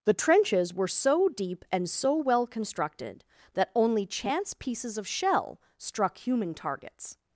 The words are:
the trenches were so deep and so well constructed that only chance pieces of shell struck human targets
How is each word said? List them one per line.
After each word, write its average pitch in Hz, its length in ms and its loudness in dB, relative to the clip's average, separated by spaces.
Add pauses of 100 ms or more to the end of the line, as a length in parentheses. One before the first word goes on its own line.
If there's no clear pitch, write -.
the 208 80 4
trenches 202 600 4
were 185 140 0
so 330 420 2
deep 185 420 -6
and 180 180 0
so 269 260 0
well 247 320 2
constructed 156 760 -8 (300)
that 190 220 0
only 226 300 2
chance 302 480 -4
pieces 226 440 -8
of 202 100 -8
shell - 520 0 (180)
struck - 400 -2
human 226 360 -2
targets - 640 -8 (180)